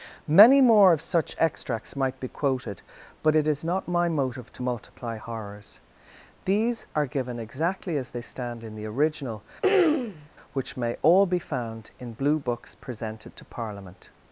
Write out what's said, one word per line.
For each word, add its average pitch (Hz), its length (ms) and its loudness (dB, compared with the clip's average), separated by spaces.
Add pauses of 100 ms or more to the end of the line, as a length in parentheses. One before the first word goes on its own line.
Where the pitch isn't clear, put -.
(260)
Many 226 340 8
more 214 320 6
of 151 80 0
such - 360 -2
extracts - 580 -2
might 131 240 -2
be 131 80 -4
quoted, 127 540 -2 (400)
but 156 140 4
it 151 120 4
is 151 160 0
not 175 240 -2
my 175 220 0
motive 131 440 -2
to 127 100 -6
multiply 120 560 -4
horrors. 107 640 -8 (680)
These 220 500 0
are 151 120 0
given 123 320 -4
exactly 160 580 -4
as 131 140 -4
they 120 120 -6
stand 120 420 -6
in 110 120 -8
the 107 100 -6
original, 123 600 -2 (1080)
which - 240 -4
may 120 260 -2
all 185 240 6
be 175 120 0
found 113 600 -6
in 120 160 -8
Blue 143 260 0
Books - 340 -6
presented 110 640 -8
to - 80 -12
Parliament. 101 680 -8 (180)